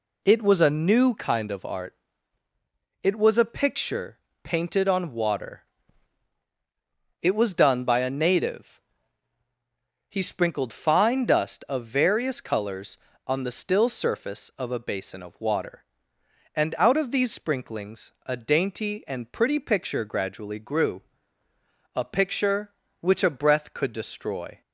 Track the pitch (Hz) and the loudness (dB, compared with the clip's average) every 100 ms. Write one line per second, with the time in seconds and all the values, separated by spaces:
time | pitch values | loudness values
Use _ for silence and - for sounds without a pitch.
0 | _ _ - 226 208 185 151 151 165 233 | _ _ 2 4 4 4 4 4 2 4
1 | 262 - - 117 107 98 - 95 90 _ | 4 0 -2 -2 -2 -6 -6 -8 -8 _
2 | _ _ _ _ _ _ _ _ _ _ | _ _ _ _ _ _ _ _ _ _
3 | 190 208 214 214 226 - 285 - - 113 | -2 4 4 4 0 0 -2 0 -4 -4
4 | 90 - _ _ - 165 175 196 190 185 | -8 -16 _ _ -4 -4 0 0 2 0
5 | 170 117 107 101 110 107 _ _ _ _ | -2 -2 -2 -2 -6 -16 _ _ _ _
6 | _ _ _ _ _ _ _ _ _ _ | _ _ _ _ _ _ _ _ _ _
7 | _ _ 170 214 226 180 147 127 123 120 | _ _ 0 2 0 4 4 4 2 0
8 | 127 139 165 185 113 - - - _ _ | 0 0 2 2 0 -6 -16 -20 _ _
9 | _ _ _ _ _ _ _ _ _ _ | _ _ _ _ _ _ _ _ _ _
10 | _ 196 180 - 175 151 127 - - 160 | _ -4 -4 0 -2 0 -6 -2 2 4
11 | 214 262 214 127 101 - - 135 113 135 | 4 0 2 2 2 -8 -6 -6 -2 0
12 | 165 214 254 - - 120 104 95 101 - | 2 2 -2 -6 -2 -2 -2 -6 -10 -14
13 | _ _ - 135 127 - - 190 240 - | _ _ -4 -4 0 -2 0 2 2 2
14 | 135 104 - 101 - - 123 123 113 98 | -2 -2 -6 -8 -10 -8 -6 -4 -4 -6
15 | - 95 90 _ 110 104 90 - _ _ | -6 -12 -14 _ -2 -2 -4 -14 _ _
16 | _ _ _ _ _ - 156 151 196 269 | _ _ _ _ _ -2 -2 2 2 4
17 | 262 262 254 - - 131 - 110 101 110 | 0 0 0 0 0 -4 -4 -8 -8 -12
18 | - _ - 127 113 151 190 - 214 208 | -14 _ -8 -8 2 2 2 -2 -6 -6
19 | - 127 117 - 247 294 - 202 - 135 | -8 -8 -8 -2 0 0 0 0 0 -4
20 | 107 104 95 98 104 107 110 151 139 92 | -2 -2 -2 -6 -10 -10 -4 0 0 -2
21 | _ _ _ _ _ _ _ _ _ - | _ _ _ _ _ _ _ _ _ -6
22 | 123 - 190 - 202 202 208 _ _ _ | -4 -2 -2 0 0 -2 -6 _ _ _
23 | 175 190 180 135 147 151 - - 131 113 | 0 2 2 2 2 2 0 -6 -4 -4
24 | - - 107 95 85 - _ | -6 -6 -6 -6 -8 -14 _